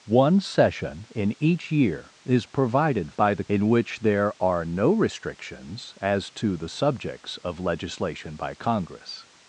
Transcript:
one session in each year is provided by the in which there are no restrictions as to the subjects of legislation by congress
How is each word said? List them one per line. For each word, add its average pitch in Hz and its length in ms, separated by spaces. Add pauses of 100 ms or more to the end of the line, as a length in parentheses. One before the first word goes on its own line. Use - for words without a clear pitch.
one 131 340
session 98 720
in 104 260
each 160 320
year 117 400 (140)
is 123 220
provided 127 680
by 104 180
the 95 140
in 101 200
which 117 320
there 104 400
are 90 240
no 95 300
restrictions 101 1040
as 101 320
to 98 240
the 82 140
subjects 104 720
of 87 240
legislation 85 760
by 73 200
congress - 680 (240)